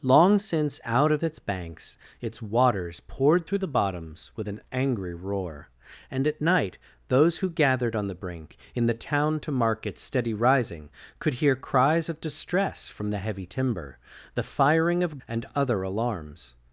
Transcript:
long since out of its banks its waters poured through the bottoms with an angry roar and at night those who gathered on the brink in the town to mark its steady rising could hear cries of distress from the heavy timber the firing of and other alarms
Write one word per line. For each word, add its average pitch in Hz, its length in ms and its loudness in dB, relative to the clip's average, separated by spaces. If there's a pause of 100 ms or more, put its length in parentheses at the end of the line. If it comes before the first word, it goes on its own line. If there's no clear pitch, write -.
long 165 360 6
since 151 440 -2
out 131 280 2
of 151 120 0
its 160 140 -4
banks 87 580 -8 (260)
its - 200 -8
waters 104 600 0
poured 160 460 2
through 196 140 -2
the 185 80 -2
bottoms 92 680 -2
with 104 100 -6
an 98 140 -6 (100)
angry 123 420 -2
roar 87 580 -6 (380)
and 131 160 -2
at 151 160 -2
night 151 380 0 (300)
those 151 300 4
who 185 120 -2
gathered 127 460 0
on 104 100 0
the 92 80 -4
brink 85 420 -10 (200)
in 120 100 2
the 117 80 2
town 151 460 -2
to - 100 -8
mark 117 360 0
its - 140 -6
steady 117 320 -2
rising 110 560 0 (300)
could 143 160 -2
hear 135 220 2
cries 147 520 2
of 160 120 -6
distress - 680 -4
from 104 220 -4
the 104 80 -2
heavy 95 280 -6
timber 95 520 -4 (360)
the 120 100 0
firing 160 580 2
of 151 240 -4
and 117 180 -4 (100)
other 127 280 0
alarms 95 720 -4 (180)